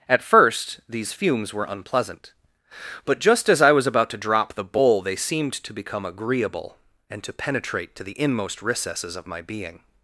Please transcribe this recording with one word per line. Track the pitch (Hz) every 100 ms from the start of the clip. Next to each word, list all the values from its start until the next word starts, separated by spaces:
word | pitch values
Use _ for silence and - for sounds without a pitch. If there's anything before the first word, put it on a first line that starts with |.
| -
At | 127
first | - 220 123 - - - _
these | 117 104
fumes | - 196 123 101
were | 104 104
unpleasant, | 98 90 127 110 80 - _ _ _ _ - - - -
but | 139
just | 202 233 -
as | 160
I | 147
was | 147 127
about | 113 113
to | 107
drop | 107 110 104
the | -
bowl | 101 110 135 104
they | 95 95
seemed | - 160 143
to | - -
become | 110 - 107 95
agreeable | 92 110 131 101 85 - _ _ _ _
and | 107
to | -
penetrate | - - 131 - 98 82 -
to |
the | 98 101
inmost | 143 120 98 -
recesses | 104 120 - 82 87 90
of | 90
my | 85
being. | 85 107 87 90 _ _